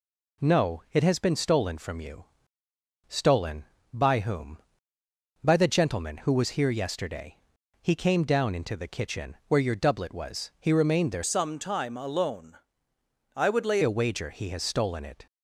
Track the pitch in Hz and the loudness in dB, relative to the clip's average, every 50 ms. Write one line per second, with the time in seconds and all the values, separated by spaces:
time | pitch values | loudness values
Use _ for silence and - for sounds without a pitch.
0 | _ _ _ _ _ _ _ _ 135 147 175 156 107 87 82 78 _ _ - 156 | _ _ _ _ _ _ _ _ 2 4 4 4 4 2 -2 -8 _ _ 0 4
1 | 147 180 180 - - 185 160 - - - 165 147 107 87 82 80 - - 85 80 | 4 4 2 2 2 0 0 0 2 2 2 4 2 0 -4 -6 -8 -8 -8 -8
2 | 78 71 71 82 - _ _ _ _ _ _ _ _ _ _ _ _ _ _ _ | -8 -10 -12 -14 -18 _ _ _ _ _ _ _ _ _ _ _ _ _ _ _
3 | _ _ - - - 156 139 110 87 80 76 76 - _ _ _ _ _ - 117 | _ _ -10 2 4 4 4 4 2 -4 -8 -10 -14 _ _ _ _ _ -2 2
4 | 139 135 135 113 92 117 101 80 73 71 78 - _ _ _ _ _ _ _ _ | 2 4 4 2 0 -4 -6 -6 -8 -12 -16 -18 _ _ _ _ _ _ _ _
5 | _ _ _ _ _ _ _ _ - 147 165 170 185 143 - - 165 143 - 98 | _ _ _ _ _ _ _ _ 2 4 4 6 4 4 4 2 2 2 0 -4
6 | 82 78 76 - - 147 135 127 123 - - - 143 135 120 110 95 90 - - | -4 -6 -10 -4 0 0 2 2 0 0 0 0 0 0 0 0 -2 -4 -4 -8
7 | 98 82 76 69 71 76 _ _ _ _ _ _ _ _ _ _ _ - 170 - | -8 -8 -8 -10 -12 -14 _ _ _ _ _ _ _ _ _ _ _ 0 0 2
8 | - 185 185 175 160 135 147 139 135 110 92 85 82 - 107 82 87 - - - | 2 2 2 2 2 2 2 2 2 0 -2 -4 -6 -6 -8 -8 -8 -10 -6 -6
9 | 110 - - 92 71 65 71 - _ _ 147 143 135 127 117 104 - 151 127 107 | -6 -4 -6 -8 -8 -10 -14 -18 _ _ 2 2 4 2 0 2 2 0 2 0
10 | 90 82 - 87 78 67 - - - - _ _ - 160 160 160 151 151 156 170 | -6 -8 -8 -10 -10 -8 -8 -10 -12 -12 _ _ 0 2 4 4 4 4 4 2
11 | 175 135 98 87 85 - - 190 165 156 156 143 - 180 208 180 131 120 120 123 | 0 0 -2 -2 -4 -2 0 0 -2 -2 -6 -8 -6 -6 -4 -4 -4 -6 -8 -8
12 | 135 139 143 170 180 151 117 90 80 80 87 - _ _ _ _ _ _ _ _ | -8 -4 0 0 0 0 -2 -8 -14 -20 -20 -20 _ _ _ _ _ _ _ _
13 | _ _ _ _ _ _ _ 131 151 196 214 233 202 214 208 202 165 120 104 110 | _ _ _ _ _ _ _ 0 0 2 2 0 0 0 0 2 2 0 2 0
14 | 117 120 101 - - 73 - - 107 87 90 85 - - - 127 110 95 85 80 | -2 -2 -2 -4 -8 -8 -8 -10 -8 -8 -6 -6 -6 -2 -2 0 -2 -2 -4 -6
15 | 71 69 69 _ - _ _ _ | -10 -12 -16 _ -20 _ _ _